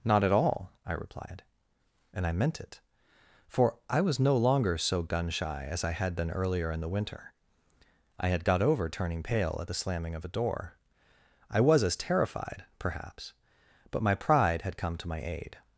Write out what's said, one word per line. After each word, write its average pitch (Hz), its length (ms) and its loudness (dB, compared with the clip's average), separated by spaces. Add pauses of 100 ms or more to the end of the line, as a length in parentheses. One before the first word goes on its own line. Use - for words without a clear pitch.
"Not 107 200 4
at 95 80 4
all," 110 400 2 (140)
I 87 80 -4
replied. - 500 -8 (680)
And 90 140 -2
I 85 40 0
meant 113 280 0
it. - 220 -14 (680)
For - 300 2 (120)
I 147 120 2
was 180 180 0
no 135 180 4
longer 117 400 4
so 90 240 0
gun 85 280 -2
shy 73 400 -4
as 80 140 -4
I 85 80 -2
had 90 240 -2
been 85 160 -2
earlier 90 400 0
in 80 100 -4
the 80 60 -4
winter. 101 460 -6 (840)
I 92 100 0
had 87 140 0
got 92 180 4
over 113 280 2
turning 82 340 -4
pale 87 380 0
at 85 80 -8
the 90 60 -6
slamming 82 420 -4
of 80 100 -8
a 82 40 -8
door. 101 480 -4 (720)
I 104 120 2
was 143 220 6
as 90 120 2
terrified, - 680 -4 (140)
perhaps, - 540 -8 (580)
but - 120 -2
my 101 120 4
pride 95 480 2
had 92 140 -6
come 85 200 -4
to - 100 -10
my 80 140 -4
aid. 76 360 -8 (200)